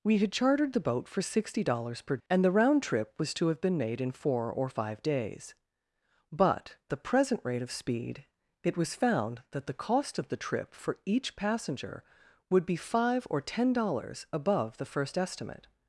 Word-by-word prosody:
We 215 +1 +5
had 210 0 +3
chartered 270 +5 +4
the 240 - +3
boat 125 - -1
for 195 - -2
sixty 220 +4 0
dollars 120 -4 -2
per 140 - -2
and 185 +1 +5
the 185 - +7
round 260 +8 +6
trip 110 - -1
was 155 -3 -1
to 170 - +1
have 160 +1 0
been 185 -4 +2
made 115 -1 -2
in 130 0 -2
four 120 -5 -1
or 130 0 -1
five 110 -4 -5
days. 135 -9 -3 0.8
But - - +3
the - - -2
present 255 -3 +2
rate 125 0 -2
of 125 - -7
speed 125 +3 -5 0.4
it 175 0 0
was 165 -2 0
found 125 - +1
that 140 -2 -7
the 140 - -7
cost 270 +6 0
of - - -4
the - - -3
trip - - -4
for - - -4
each 235 +7 0
passenger 225 +3 -3 0.5
would 185 -1 +6
be 175 0 -1
five 240 +7 +1
or 145 -2 0
ten 245 - +2
dollars 225 -5 -2
above 160 - 0
the 140 - -5
first 140 +4 -3
estimate. 185 0 -5
175 Hz, 195 wpm, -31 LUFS, -, 0.8 s, the